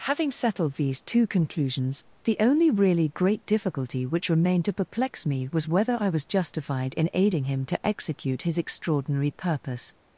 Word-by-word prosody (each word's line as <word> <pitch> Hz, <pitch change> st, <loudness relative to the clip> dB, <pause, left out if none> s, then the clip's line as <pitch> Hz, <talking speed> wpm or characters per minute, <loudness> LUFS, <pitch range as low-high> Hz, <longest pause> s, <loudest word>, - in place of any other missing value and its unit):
Having 285 Hz, +1 st, 0 dB
settled 190 Hz, -, +1 dB
these 135 Hz, -2 st, 0 dB
two 235 Hz, -1 st, +2 dB
conclusions, 140 Hz, -7 st, -1 dB, 0.2 s
the 225 Hz, -2 st, +1 dB
only 295 Hz, +9 st, +5 dB
really 180 Hz, -6 st, +3 dB
great 185 Hz, +7 st, 0 dB
difficulty 145 Hz, -, -1 dB
which 170 Hz, +7 st, -1 dB
remained 170 Hz, +1 st, +3 dB
to 205 Hz, -, 0 dB
perplex 230 Hz, +1 st, -2 dB
me 130 Hz, -3 st, -2 dB
was 160 Hz, -1 st, 0 dB
whether 205 Hz, +9 st, +2 dB
I 205 Hz, -2 st, +1 dB
was 160 Hz, -5 st, -1 dB
justified 140 Hz, -8 st, -2 dB
in 160 Hz, +1 st, 0 dB
aiding 185 Hz, -5 st, +2 dB
him 135 Hz, -1 st, -2 dB
to -, -, -4 dB
execute 150 Hz, -10 st, -1 dB
his 170 Hz, -1 st, 0 dB
extraordinary 145 Hz, -3 st, 0 dB
purpose. 145 Hz, -9 st, -4 dB
165 Hz, 165 wpm, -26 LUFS, 140-200 Hz, 0.2 s, only